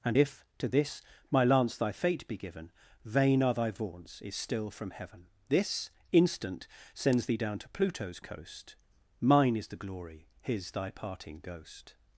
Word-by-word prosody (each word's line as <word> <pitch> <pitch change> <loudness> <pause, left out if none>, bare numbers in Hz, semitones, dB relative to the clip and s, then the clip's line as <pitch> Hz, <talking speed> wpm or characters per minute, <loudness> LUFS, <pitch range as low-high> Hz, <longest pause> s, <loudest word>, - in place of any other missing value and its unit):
And 120 0 +1
if 140 0 +3
to - - -2
this 145 +2 +1 0.3
my 135 -3 +6
lance 130 -2 +4
thy 110 -3 -1
fate 175 +4 -1
be 110 - -6
given, 85 -3 -12 0.3
Vain 135 +3 +4
are 125 -2 +3
thy 115 -1 0
vaunts; 90 -4 -9
is 100 -1 -8
still 110 -4 -3
from - - -9
heaven: 90 - -14 0.2
This, 200 - +1 0.2
instant, 170 - +3 0.3
sends 125 -4 +2
thee 120 - +1
down 105 -3 -3
to - - -15
Pluto's 115 - -3
coast; - - -14 0.4
Mine 130 -2 +6
is 105 - -6
the - - -12
glory, 90 -5 -11
his 100 -8 -4
thy 95 0 -5
parting 90 -7 -11
ghost." 85 -3 -14
110 Hz, 170 wpm, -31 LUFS, 95-135 Hz, 0.4 s, my